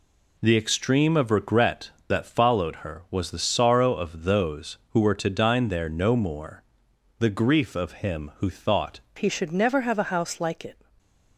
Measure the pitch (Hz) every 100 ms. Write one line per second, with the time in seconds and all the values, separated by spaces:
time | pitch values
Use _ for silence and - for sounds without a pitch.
0 | _ _ _ _ 113 110 107 - - 135
1 | 151 160 117 104 - 110 110 - - _
2 | _ 90 - - 120 113 82 78 78 80
3 | - 95 85 92 - - 120 123 127 87
4 | 85 82 85 104 85 76 78 - _ 117
5 | 104 98 104 95 110 123 117 87 82 80
6 | 101 123 92 76 78 - _ _ _ _
7 | _ _ 113 101 113 156 127 87 87 -
8 | 101 80 76 - 98 - - 98 73 -
9 | _ - 202 - 170 180 233 269 240 214
10 | - 180 170 - 165 165 - - _ _
11 | _ _ _